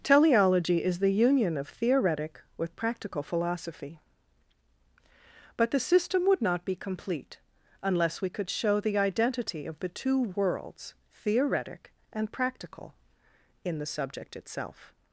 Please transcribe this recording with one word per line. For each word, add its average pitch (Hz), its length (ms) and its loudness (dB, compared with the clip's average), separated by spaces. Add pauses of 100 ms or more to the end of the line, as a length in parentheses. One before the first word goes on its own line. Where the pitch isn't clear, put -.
Teleology 190 800 6
is 175 140 0
the 196 140 2
union 220 460 2
of 143 120 -6
theoretic 190 720 0 (160)
with - 180 -4
practical 226 460 -4
philosophy. 170 800 -6 (1600)
But 233 120 2
the 277 100 2
system 349 460 2
would 381 160 4
not 180 240 0
be 185 100 -2
complete, 185 640 -6 (460)
unless 170 360 2
we 185 100 -2
could 185 200 -6
show 208 300 0
the 202 180 0
identity 202 680 0
of 156 100 -8
the 185 120 -4
two 262 300 -2
worlds, 190 760 -2 (160)
theoretic 214 800 -2 (220)
and 214 180 -4
practical, - 640 -6 (680)
in 165 140 -2
the 151 80 -6
subject - 500 -8
itself. - 560 -10 (200)